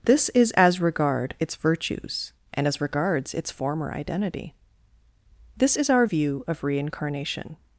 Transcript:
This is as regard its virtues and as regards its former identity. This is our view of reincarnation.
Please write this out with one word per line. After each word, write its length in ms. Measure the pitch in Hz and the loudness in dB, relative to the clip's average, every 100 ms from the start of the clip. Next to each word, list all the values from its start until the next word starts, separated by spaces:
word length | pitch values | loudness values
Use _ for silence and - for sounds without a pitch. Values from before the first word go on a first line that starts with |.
This 260 | - 247 - | 4 4 4
is 220 | 247 233 | 4 4
as 300 | - 180 180 | 6 4 4
regard 540 | 170 160 147 127 123 - | 0 2 0 0 -2 -4
its 160 | 160 | -6
virtues 760 | - 156 165 - - - - - _ _ | 0 0 0 -2 -6 -6 -10 -10 _ _
and 120 | - 143 | -2 -2
as 140 | 135 | 0
regards 540 | 143 147 180 156 131 | -2 0 0 -2 -2
its 180 | - - | -6 -6
former 400 | - 139 156 147 | -6 -4 -4 -4
identity. 600 | - 151 175 202 - 175 - _ _ _ _ _ _ _ - - - | -6 -6 -4 -4 -6 -12 -16 _ _ _ _ _ _ _ -20 -20 0
This 180 | 269 | 2
is 160 | - 285 | 2 2
our 160 | 254 | 4
view 400 | 233 156 147 139 - | 4 2 0 -2 -4
of 160 | 160 | -4
reincarnation. 960 | 143 143 147 - 147 143 139 - - 160 _ | -2 -2 -2 -4 -6 -4 -6 -8 -10 -16 _